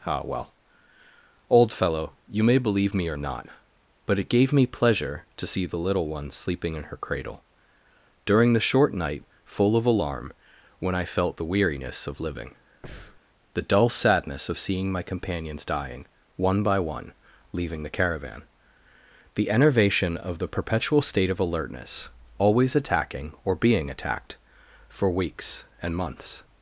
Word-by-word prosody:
"Ah, -, -, -3 dB
well! -, -, -7 dB, 0.9 s
old 120 Hz, -2 st, +7 dB
fellow, 80 Hz, -5 st, -2 dB
you 110 Hz, +1 st, -1 dB
may 120 Hz, +3 st, +6 dB
believe 100 Hz, -5 st, 0 dB
me 90 Hz, -3 st, -1 dB
or 80 Hz, -3 st, -5 dB
not; 70 Hz, -3 st, -7 dB, 0.6 s
but 100 Hz, -, +2 dB
it 100 Hz, -, -3 dB
gave 130 Hz, +2 st, +5 dB
me 140 Hz, -3 st, +6 dB
pleasure 120 Hz, -4 st, 0 dB
to -, -, -5 dB
see 95 Hz, -2 st, +1 dB
the 85 Hz, -, -6 dB
little 90 Hz, -1 st, -1 dB
one 75 Hz, -2 st, -8 dB
sleeping 85 Hz, +1 st, -2 dB
in 75 Hz, -2 st, -9 dB
her -, -, -13 dB
cradle, -, -, -7 dB, 0.8 s
during 115 Hz, +3 st, +5 dB
the 115 Hz, -, +4 dB
short 135 Hz, +3 st, +4 dB
night 80 Hz, -5 st, -5 dB, 0.2 s
full 105 Hz, +2 st, +1 dB
of 115 Hz, +1 st, +2 dB
alarm, 75 Hz, -, 0 dB, 0.5 s
when 90 Hz, 0 st, -2 dB
I 90 Hz, -1 st, -1 dB
felt 90 Hz, 0 st, -2 dB
the 85 Hz, -, -5 dB
weariness 80 Hz, -8 st, -1 dB
of -, -, -8 dB
living, -, -, -8 dB, 1.0 s
the -, -, -1 dB
dull -, -, +4 dB
sadness -, -, +4 dB
of -, -, -4 dB
seeing 95 Hz, 0 st, +1 dB
my 90 Hz, -2 st, -3 dB
companions 85 Hz, -5 st, -7 dB
dying, 70 Hz, -4 st, -6 dB, 0.3 s
one 95 Hz, +3 st, +1 dB
by 100 Hz, -1 st, +2 dB
one, 80 Hz, -4 st, -6 dB, 0.4 s
leaving 85 Hz, -3 st, -5 dB
the 75 Hz, -, -9 dB
caravan; 85 Hz, -6 st, -2 dB, 0.9 s
the 105 Hz, 0 st, 0 dB
enervation 105 Hz, -, +4 dB
of 85 Hz, -1 st, -8 dB
the -, -, -3 dB
perpetual 145 Hz, +6 st, +1 dB
state 95 Hz, -7 st, +3 dB
of 95 Hz, -, -2 dB
alertness, 80 Hz, -8 st, -3 dB, 0.3 s
always 120 Hz, +6 st, +4 dB
attacking 75 Hz, -, -1 dB
or 95 Hz, -1 st, 0 dB
being 115 Hz, -12 st, +2 dB
attacked, 65 Hz, -, -6 dB, 0.5 s
for 100 Hz, -2 st, -1 dB
weeks 90 Hz, -1 st, -1 dB, 0.2 s
and 85 Hz, 0 st, -4 dB
months. 85 Hz, -5 st, -5 dB
95 Hz, 155 wpm, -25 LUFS, 80-105 Hz, 1.0 s, old